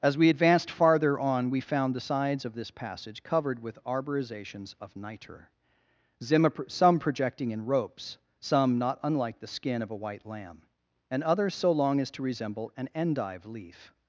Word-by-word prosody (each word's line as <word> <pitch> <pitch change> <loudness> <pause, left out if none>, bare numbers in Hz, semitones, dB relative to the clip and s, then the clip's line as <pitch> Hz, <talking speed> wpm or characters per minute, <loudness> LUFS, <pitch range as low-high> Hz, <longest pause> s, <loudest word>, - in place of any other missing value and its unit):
As 140 0 +3
we 165 0 +8
advanced 165 +2 +5
farther 155 -4 +5
on 130 -2 0
we 130 +1 0
found 135 -1 -1
the 125 - -5
sides 140 +1 -2
of 120 - -7
this 115 -4 -9
passage 105 +5 -11
covered 140 -7 -1
with 115 -1 -11
arborizations 120 -7 -6
of 105 - -15
nitre; 105 +1 -15 1.2
some 175 -2 +5
projecting 135 -4 -2
in 110 0 -7
ropes, 135 +3 -3 0.2
some 130 -3 +3
not 125 +2 -1
unlike 135 -7 -2
the 110 - -14
skin 115 +3 -4
of 110 - -7
a - - -6
white 105 0 -9
lamb, 95 -7 -13 0.5
and 130 +2 -2
others 180 +4 +1
so 180 - +3
long 140 -3 +2
as 135 0 -5
to 135 0 -9
resemble 115 -3 -6
an 130 0 -8
endive 135 - -3
leaf. 105 -6 -16
130 Hz, 170 wpm, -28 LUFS, 110-145 Hz, 1.2 s, we